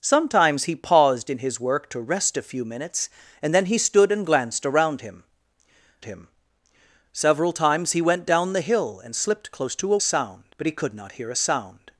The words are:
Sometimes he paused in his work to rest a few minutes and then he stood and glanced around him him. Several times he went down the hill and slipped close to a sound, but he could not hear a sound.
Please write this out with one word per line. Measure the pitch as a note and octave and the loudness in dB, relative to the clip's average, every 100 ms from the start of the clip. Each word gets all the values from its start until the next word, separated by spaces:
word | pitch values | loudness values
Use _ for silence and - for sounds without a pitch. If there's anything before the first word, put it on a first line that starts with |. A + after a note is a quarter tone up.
Sometimes | - C#4+ D#4+ G#3 D#3+ C#3+ | 4 2 4 4 4 2
he | - | -4
paused | D#3+ - E3 C#3 B2+ - | -6 4 6 6 2 -4
in | B2+ | -4
his | C3 A#2 | -4 -4
work | B2 C#3 - | -2 -2 -4
to | B2 | -10
rest | A#2 F#3+ - | -4 -2 -2
a | C3+ | -4
few | - C3 | -8 -8
minutes | A2+ A#2 E3 - - - - _ | -8 -8 -8 -8 -8 -12 -20 _
and | D3+ | 0
then | F3+ F#3 | 2 2
he | A3+ | 0
stood | - G#3 G3+ | 4 4 4
and | G#3 | 2
glanced | F3 D3 A#2 - | 2 2 2 -4
around | C#3+ D3 D#3+ C#3 | 0 2 0 -2
him | A2 F2+ _ _ _ _ _ _ _ _ | -12 -18 _ _ _ _ _ _ _ _
him. | A#2 G2 - _ _ _ _ _ _ _ _ | -16 -16 -20 _ _ _ _ _ _ _ _
Several | - D3+ D3 F3 | 0 2 2 0
times | E3+ D3+ D#3 F3 | 2 2 2 0
he | E3+ | 0
went | E3+ F3+ E3 | 2 0 0
down | E3+ F#3 | 0 0
the | F#3+ | -4
hill | D3+ A3+ C3 F#2+ | 0 0 -2 -8
and | A#2+ A#2 | -12 -6
slipped | - G#3 - | -4 -4 -6
close | - C3 - | -8 -6 -4
to | F#3+ | 0
a | G#3 | 0
sound, | - D#3 A2+ F#2 _ _ | 0 -2 -4 -10 _ _
but | E3 | -6
he | |
could | D#3 C#3+ | -4 -6
not | G#2 F#2+ | -6 -16
hear | - A#2 | -12 -8
a | |
sound. | B2 - C#3+ G2 - - | -4 -2 -2 -4 -20 -20